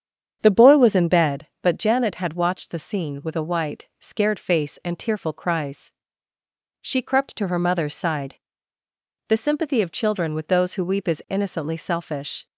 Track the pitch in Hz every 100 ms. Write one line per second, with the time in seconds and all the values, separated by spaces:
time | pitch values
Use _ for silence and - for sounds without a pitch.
0 | _ _ _ _ 214 196 247 294 240 190
1 | 170 170 156 139 - _ 180 165 214 247
2 | 233 - 180 165 175 190 - 165 - 196
3 | 156 139 156 160 160 170 156 - - _
4 | - - 208 208 - 170 147 - 175 170
5 | - 214 160 - 180 165 143 139 - _
6 | _ _ _ _ _ _ _ _ - 254
7 | 254 269 277 - 190 175 175 180 190 -
8 | 175 151 139 - _ _ _ _ _ _
9 | _ _ _ 220 - 302 302 254 175 -
10 | 214 202 160 156 - 180 180 - 175 196
11 | - 160 - 190 202 - 147 160 - 170
12 | - 143 143 - -